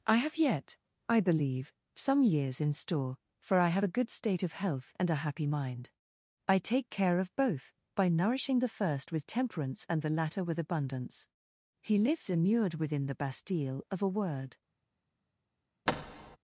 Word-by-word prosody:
"I 220 +1 +7
have 305 +6 0
yet, 320 -3 +1 0.3
I 230 -1 +5
believe, 150 -8 +1 0.2
some 275 0 +4
years 145 - +2
in 150 -1 +2
store, 140 -4 -2 0.2
for 185 - +3
I 175 - +6
have 195 +4 +2
a 195 -4 +1
good 250 +1 +1
state 195 -5 -1
of 170 -3 -1
health 160 -9 -3
and 180 - +1
a 155 -3 0
happy 150 0 -2
mind. 130 -4 -3 0.6
I 190 - +6
take 240 +7 0
care 185 -3 +2
of 185 -1 -3
both, 235 - 0 0.2
by 195 -3 +4
nourishing 235 +10 +3
the 250 0 +1
first 155 -12 -2
with 160 -3 -3
temperance 180 - -2
and 165 -2 +1
the 155 - -2
latter 160 +4 0
with 170 -1 -2
abundance. 140 -6 -4 0.5
"He 215 - +2
lives 255 +5 +2
immured 185 +2 +3
within 150 -3 -1
the 140 - -4
Bastille 140 -1 -3
of 195 - -4
a 200 - +3
word." 165 - -3
170 Hz, 165 wpm, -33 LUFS, 145-210 Hz, 0.6 s, I